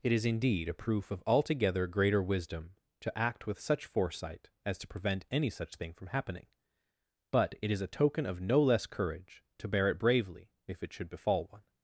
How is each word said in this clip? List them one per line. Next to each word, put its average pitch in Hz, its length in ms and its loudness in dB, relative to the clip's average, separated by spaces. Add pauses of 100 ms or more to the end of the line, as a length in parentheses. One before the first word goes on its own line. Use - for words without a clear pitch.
It 120 80 2
is 113 140 2
indeed 113 420 2
a - 60 -4
proof 107 380 0
of 95 160 -6
altogether 110 600 2
greater 98 360 4
wisdom 90 540 -4 (260)
to - 160 -4
act 117 280 -4
with 104 140 -4
such - 260 -2
foresight 85 640 -4 (140)
as 98 140 -2
to - 100 -14
prevent 98 420 -4
any 143 200 0
such - 260 -10
thing 82 180 -8
from 95 140 -14
happening, 95 400 -6 (840)
but 117 280 2
it 104 100 -2
is 98 120 0
a 92 120 -6
token 143 320 2
of 92 140 -4
no 117 220 4
less 123 240 4
courage 85 580 -6 (140)
to 110 100 -8
bear 98 220 2
it 87 80 -2
bravely 101 540 0 (140)
if - 160 -8
it - 120 -10
should 87 160 -10
befall 90 360 0
one. 101 160 -20 (220)